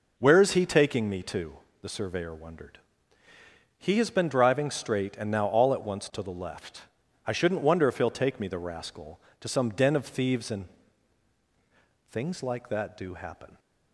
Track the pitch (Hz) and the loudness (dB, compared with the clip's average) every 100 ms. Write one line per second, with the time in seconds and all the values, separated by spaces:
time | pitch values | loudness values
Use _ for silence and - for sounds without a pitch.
0 | _ _ 123 175 196 185 180 160 147 127 | _ _ 6 8 8 4 4 4 4 2
1 | 107 95 - 101 80 73 _ _ 95 - | -2 -4 -4 -6 -6 -12 _ _ -12 -8
2 | 95 90 85 80 82 80 71 - _ _ | -6 -6 -8 -12 -16 -16 -18 -20 _ _
3 | _ _ _ - - _ _ _ - 208 | _ _ _ -20 -20 _ _ _ 0 0
4 | 226 185 170 127 123 131 147 - - 104 | 2 0 2 4 4 4 -2 -6 -2 -2
5 | 98 - 107 107 104 110 131 120 - 98 | -2 -6 -2 0 2 4 4 2 -4 -8
6 | - - 95 90 87 73 - - - _ | -8 -10 -10 -8 -10 -12 -18 -20 -20 _
7 | _ _ - 110 170 185 143 180 135 - | _ _ -6 0 0 2 2 4 2 2
8 | 120 - 131 - 98 90 87 82 - - | -2 0 -2 -2 -6 -6 -8 -10 -12 -14
9 | 76 - _ _ - 143 120 95 131 151 | -16 -18 _ _ -4 -2 -2 2 2 2
10 | - - 131 127 - 104 90 _ _ _ | -4 -4 -2 -2 -4 -8 -8 _ _ _
11 | _ _ _ _ _ _ _ _ _ _ | _ _ _ _ _ _ _ _ _ _
12 | _ 110 151 180 127 123 - 107 101 - | _ -6 -6 -6 -6 -6 -4 -6 -6 -10
13 | 92 90 87 - - - _ _ _ | -12 -10 -14 -14 -20 -20 _ _ _